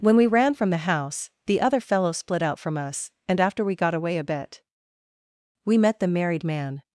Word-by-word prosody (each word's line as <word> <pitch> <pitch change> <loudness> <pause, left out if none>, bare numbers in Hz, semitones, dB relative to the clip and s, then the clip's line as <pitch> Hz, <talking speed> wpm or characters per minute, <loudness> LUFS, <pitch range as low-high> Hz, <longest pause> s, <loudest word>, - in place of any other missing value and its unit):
When 215 +2 +6
we 235 - +8
ran 240 +5 +4
from 215 -8 0
the 170 - +1
house, 155 -4 -2 0.2
the 200 -1 +1
other 260 +2 +3
fellow 190 -6 +1
split 170 +1 -3
out 155 -3 -1
from 160 -1 -5
us, 140 -1 -6 0.2
and 185 0 +1
after 195 +4 +2
we 195 -2 -1
got 170 -1 0
away 170 +1 -2
a 160 - -4
bit, 145 -1 -7 1.0
we 220 +2 +3
met 215 0 +4
the 190 - 0
married 175 -2 0
man. 145 -4 -5
175 Hz, 215 wpm, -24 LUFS, 160-215 Hz, 1.0 s, we